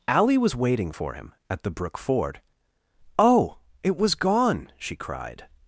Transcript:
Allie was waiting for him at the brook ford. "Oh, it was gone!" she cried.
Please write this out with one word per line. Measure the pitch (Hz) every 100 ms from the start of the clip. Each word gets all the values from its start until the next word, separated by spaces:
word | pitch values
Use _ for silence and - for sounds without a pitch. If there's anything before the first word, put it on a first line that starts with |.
| -
Allie | 139 226 269
was | 226
waiting | 120 123 123 85
for | - 73
him | 67 - _ _
at | 92
the | 101
brook | 78 87 -
ford. | - 131 71 - _ _ _ _ _ _ - -
"Oh, | 226 247 90 - _ _
it | 180 160
was | 208
gone!" | - 190 220 247 101 65 _
she | -
cried. | - - 67 60 60 - -